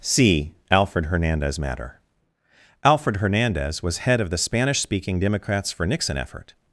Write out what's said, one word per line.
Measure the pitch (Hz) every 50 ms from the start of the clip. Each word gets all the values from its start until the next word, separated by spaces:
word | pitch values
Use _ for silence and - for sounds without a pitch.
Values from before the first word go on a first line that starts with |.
| -
C, | - - - 131 104 87 76 73 78 - _ _ _
Alfred | 92 98 98 95 - 90 80
Hernandez | 78 92 85 82 82 80 76 71 71 71 78
Matter | 73 67 62 - 58 62 - _ _ _ _ _ _ _ _ _ _ _ _ _ _ _ _ _ -
Alfred | 143 151 151 - 135 107
Hernandez | 95 107 98 101 107 120 120 90 73 69 73 78 - -
was | 87 82 -
head | - 127 127 117
of | 107 85
the | 87
Spanish | 85 - - - 113 127 139 139 -
speaking | - - 107 95 - - 92 90
Democrats | 98 101 107 98 - - 101 101 95 - -
for | - 85
Nixon | 87 139 160 - - 76
effort. | 69 62 - - - - - _ _ _ _